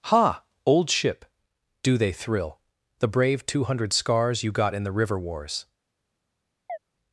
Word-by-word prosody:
Ha, 225 0 +4 0.2
old 170 -2 +5
ship! - - +1 0.6
do 130 -1 +4
they 110 -5 +1
thrill, 90 -4 -4 0.4
The 125 - +3
brave 130 +3 +1
two 140 -3 -1
hundred 115 -6 -2
scars 115 -1 +2
You 110 - -2
got 105 -2 0
in 100 0 -4
the 100 - -4
River 105 -1 -1
Wars? 80 -4 -7
115 Hz, 145 wpm, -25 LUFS, 100-130 Hz, 0.6 s, old